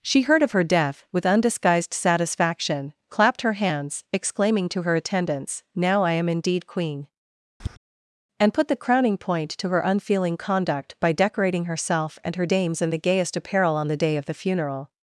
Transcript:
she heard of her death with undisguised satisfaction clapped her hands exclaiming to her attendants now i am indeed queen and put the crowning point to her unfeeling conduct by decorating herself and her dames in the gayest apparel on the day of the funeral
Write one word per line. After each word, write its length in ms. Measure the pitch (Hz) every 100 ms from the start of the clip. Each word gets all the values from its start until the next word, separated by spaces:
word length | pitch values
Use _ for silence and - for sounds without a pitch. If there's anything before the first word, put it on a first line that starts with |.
she 220 | - 269
heard 180 | 262 311
of 120 | 285
her 100 | 196
death 420 | 165 175 143 - _
with 160 | 180 180
undisguised 640 | 208 233 - 180 170 170
satisfaction 1000 | - 185 170 170 - 170 170 - 147 139 _ _
clapped 320 | - 214 247
her 100 | 226
hands 500 | 202 202 147 143 - _
exclaiming 560 | 190 - - 208 220 180
to 120 | 185
her 140 | 170
attendants 680 | 165 - 190 175 143 - - _
now 280 | 180 180 202
i 100 | 175
am 140 | 165 170
indeed 380 | 170 180 180
queen 420 | - - 165 143 143 _ _ _ _ _ - - _ _ _ _ _ _
and 160 | 208
put 140 | 254 302
the 80 | 294
crowning 420 | - 254 247 196
point 320 | - 170 151
to 180 | - 185
her 120 | 180
unfeeling 580 | 170 196 - 196 180 170
conduct 560 | - 190 180 143 - -
by 140 | 170
decorating 540 | 156 202 - 190 180 175
herself 520 | 160 - 170 156 -
and 120 | - 175
her 100 |
dames 360 | 170 190 175 165
in 100 | 165
the 80 | 160
gayest 360 | 180 185 175
apparel 400 | 175 - 196 175
on 140 | 151 151
the 80 | 151
day 200 | 160 151
of 100 | 143
the 80 |
funeral 560 | 156 190 185 147 135 143 _